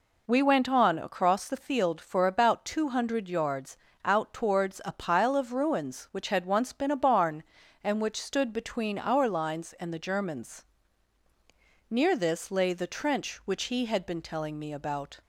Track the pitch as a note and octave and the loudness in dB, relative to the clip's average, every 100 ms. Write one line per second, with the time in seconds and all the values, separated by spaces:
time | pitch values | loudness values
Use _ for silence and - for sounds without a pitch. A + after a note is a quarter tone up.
0 | _ _ - B3+ C#4 C4+ B3+ C4 G#3 D#3+ | _ _ 0 4 6 4 4 4 4 2
1 | - - F3+ F#3+ - C4 - C4 F3+ E3 | -6 2 4 4 -2 -8 -2 0 0 -2
2 | - G3 F#3 F#3+ A#3 G3 - D#4+ D4+ B3 | -2 2 2 4 4 4 -2 -4 -2 0
3 | A#3 A3+ F#3 F3 D3+ C#3 C3+ - _ _ | 0 -2 -2 -2 0 -2 -8 -20 _ _
4 | - G#3 - - A3 G3 G3 - F3+ - | 2 2 0 -2 2 2 0 -4 -12 -8
5 | - F3 A#3 C#4 A#3+ B3 D4+ A3 C#3 - | 2 4 4 2 -2 -2 0 0 -4 -10
6 | - F#3+ - F#3+ F3+ G3+ B3 - C#4 C#4+ | -10 -10 -2 -2 2 0 0 -4 -2 2
7 | C#4 A3 E3+ D3+ - _ - _ G3+ G#3+ | 4 4 2 -2 -14 _ -20 _ -2 0
8 | G#3+ - - C#4 C4 A3 - - G#3+ G3+ | -2 -4 -4 0 0 -2 -6 -4 -4 -4
9 | - C4 B3+ F3 D#3+ D#3+ D#3+ - F3 E3 | 0 2 2 0 -2 -4 -8 -10 -8 -6
10 | F#3 G3 F#3+ C3+ A2 - _ _ _ _ | -4 -2 -2 -6 -10 -18 _ _ _ _
11 | _ _ _ _ _ _ _ _ _ A3+ | _ _ _ _ _ _ _ _ _ 0
12 | E4+ D#4 E3+ E3+ - F#3+ F#3 F3 F3 - | 2 2 0 0 -2 0 0 0 -6 -2
13 | D4 C4+ - - - F#3+ - B3 A#3 A3 | -2 -2 -4 -10 -6 -4 -2 -2 0 -2
14 | F3+ E3+ - D#3+ D#3 D3+ D3+ C#3+ D3 C#3+ | -2 -8 -6 -6 -6 -6 -8 -6 -4 -6
15 | C#3+ - | -8 -16